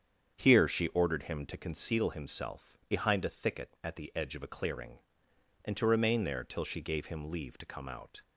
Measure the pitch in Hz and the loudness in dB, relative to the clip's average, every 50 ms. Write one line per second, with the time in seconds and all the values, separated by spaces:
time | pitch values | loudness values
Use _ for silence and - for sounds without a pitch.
0 | _ _ _ _ _ _ _ - - 135 127 107 82 76 - - 87 80 - 87 | _ _ _ _ _ _ _ 4 8 10 10 10 8 6 2 -2 -2 0 4 4
1 | 87 85 80 76 - - 80 76 71 - - - - 87 80 - - - 113 113 | 4 4 2 -2 -2 -4 -4 -4 -4 -8 -10 -8 -6 -6 -4 -4 -2 0 2 2
2 | 110 87 - 80 71 69 - - 67 53 50 - - - - _ _ _ 104 92 | 2 0 -2 -4 -6 -4 -4 -4 -4 -6 -8 -12 -16 -20 -20 _ _ _ -2 0
3 | - 107 104 98 87 85 - - - 110 - - - - _ _ - 82 - - | 2 0 2 2 0 -4 -6 -2 -4 -4 -2 -2 -10 -10 _ _ -8 -8 -8 -8
4 | 76 - _ 82 78 69 - 73 67 - - - - 85 71 60 60 57 60 - | -12 -6 _ -4 -4 -4 -6 -8 -8 -10 -6 -4 -4 -2 -2 -4 -8 -12 -14 -20
5 | _ _ _ _ _ _ _ _ _ _ _ _ - 110 101 - 113 110 113 113 | _ _ _ _ _ _ _ _ _ _ _ _ -6 -6 -2 0 2 4 4 4
6 | 113 110 117 117 98 76 69 62 64 _ - 85 78 - - 85 78 - 80 78 | 4 4 4 2 0 0 -2 -4 -6 _ -4 -4 -4 -2 -4 -6 -4 -2 -4 -4
7 | - - 87 78 73 76 85 85 71 62 - - - - - 73 67 65 64 55 | -2 -4 -6 -6 -4 -4 -6 -6 -6 -8 -12 -14 -16 -12 -10 -10 -8 -8 -10 -10
8 | 53 - - - _ _ _ | -12 -16 -18 -20 _ _ _